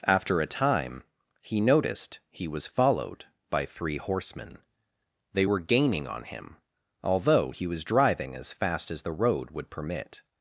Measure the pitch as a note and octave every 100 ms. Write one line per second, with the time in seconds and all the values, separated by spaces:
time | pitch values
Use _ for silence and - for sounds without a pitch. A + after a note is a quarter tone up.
0 | - F#2+ - F2+ D#2 - C#3 G#2+ B1+ B1+
1 | - _ _ _ - G#2+ A2 D3+ B2+ G#2+
2 | - - _ - E2+ D2+ - - C3 F2
3 | G1+ - - _ _ D2 C#2 - E2 D2
4 | - F#2+ - - - - _ _ _ _
5 | _ _ _ G2 G2 G2+ D#2+ A#2+ C#3+ E2
6 | C2+ A1 - A1 G1+ - _ _ _ _
7 | - F#2 G#2+ D3 C2+ - F2 E2+ D#2+ A#2
8 | C3+ F2 C2+ C2 C2+ - F#2+ E2 - D#2+
9 | - D#2+ A#2+ D#2+ B1+ D2+ C#2+ - D#2 E2
10 | - - _ _